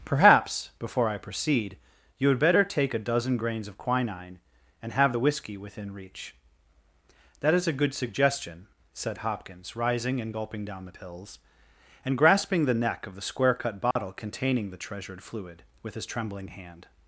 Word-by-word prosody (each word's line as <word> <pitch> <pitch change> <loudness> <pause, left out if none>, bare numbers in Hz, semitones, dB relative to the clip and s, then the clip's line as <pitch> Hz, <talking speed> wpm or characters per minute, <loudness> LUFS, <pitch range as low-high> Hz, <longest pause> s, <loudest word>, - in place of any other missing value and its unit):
Perhaps, - - +6
before 115 +1 0
I 105 -1 -2
proceed, 105 +1 -2 0.4
you 140 - +2
had 135 -2 +3
better 175 +6 +6
take 145 -9 -1
a 115 - -1
dozen 120 +3 0
grains 115 -2 -4
of 100 -2 -14
quinine, 105 -8 -3 0.4
and 115 0 -9
have 140 -1 +4
the 120 - -2
whiskey 140 -6 0
within 100 0 -11
reach." 95 -1 -13 1.0
"That 155 +2 +4
is 180 0 +2
a 150 -5 -1
good 145 -2 +2
suggestion," 120 -7 -1 0.2
said - - -6
Hopkins, 90 +1 -7
rising 120 +2 -1
and 110 0 -7
gulping 110 -1 -7
down 95 -2 -10
the 90 - -14
pills, 90 0 -14 0.7
and 130 -1 -1
grasping 180 +1 +5
the 125 - +2
neck 115 0 -1
of 95 - -13
the 100 - -14
square 130 +4 +2
cut 115 -5 -5
bottle 120 -6 -1
containing 110 0 -3
the 90 - -15
treasured 95 -3 -9
fluid, 90 -7 -11 0.2
with - - -9
his - - -7
trembling 100 -4 -6
hand. 85 -3 -16
115 Hz, 170 wpm, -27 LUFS, 100-130 Hz, 1.0 s, Perhaps